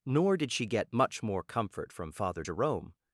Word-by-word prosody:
Nor 165 +9 +5
did 150 -7 -1
she 120 - +2
get 105 - 0
much 130 +3 +3
more 100 -5 -2
comfort 115 -4 -4
from 80 -2 -9
Father 90 -5 -3
Jerome. 80 - -1
115 Hz, 190 wpm, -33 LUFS, 95-135 Hz, -, Nor